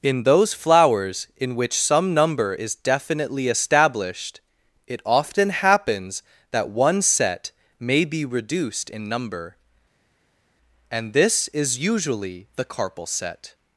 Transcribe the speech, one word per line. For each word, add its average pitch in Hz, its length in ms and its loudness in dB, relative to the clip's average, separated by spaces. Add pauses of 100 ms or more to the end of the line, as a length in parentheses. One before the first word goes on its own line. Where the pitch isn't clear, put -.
In 131 220 0
those 160 300 4
flowers 123 720 4 (100)
in 127 180 -6
which 120 240 -2
some 175 340 0
number 151 400 0
is 107 200 -6
definitely 135 720 -2
established, 120 920 0 (460)
it 123 180 -10
often 151 460 2
happens 117 720 0 (300)
that 110 180 -2
one 143 320 2
set - 500 0 (280)
may 131 240 2
be 156 200 -4
reduced 123 680 -4
in 107 200 -10
number, 95 480 -8 (1400)
and 113 220 -6
this 180 360 2
is 139 280 -4
usually 123 760 -4
the 127 100 -4
carpel 92 400 -8
set. - 500 -10 (200)